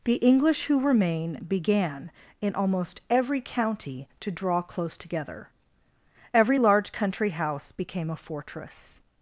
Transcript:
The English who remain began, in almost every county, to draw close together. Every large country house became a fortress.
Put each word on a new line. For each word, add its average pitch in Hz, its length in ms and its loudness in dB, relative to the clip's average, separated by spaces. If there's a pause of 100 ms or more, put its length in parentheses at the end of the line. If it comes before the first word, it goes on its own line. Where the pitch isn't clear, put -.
The 240 120 2
English 262 480 4
who 285 160 2
remain 175 680 0
began, 175 640 0 (300)
in 208 140 -2
almost 190 520 -2
every 254 320 2
county, 214 680 -4 (120)
to - 120 -6
draw 175 320 0
close 170 340 -6
together. - 520 -8 (840)
Every 233 240 6
large 208 360 4
country 202 380 -2
house 151 420 -6
became 170 380 -6
a 160 60 -4
fortress. - 840 -12 (220)